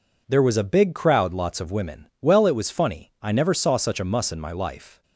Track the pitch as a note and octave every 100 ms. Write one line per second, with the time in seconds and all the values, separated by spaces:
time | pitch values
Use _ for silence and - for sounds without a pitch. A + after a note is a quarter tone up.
0 | _ _ - C3+ C3 A2 G2+ F#3 G3+ -
1 | E3 C3 F#2 F2+ F2 - E2+ G#2 F2 D2
2 | - _ C3+ G3+ G#3 A#2+ G#2 - D3+ D#2+
3 | - _ G#2+ A2 E3 E3+ E3 B2+ - -
4 | F#2 A#2 - D#2+ D#2 F2 F2 C2+ - _
5 | _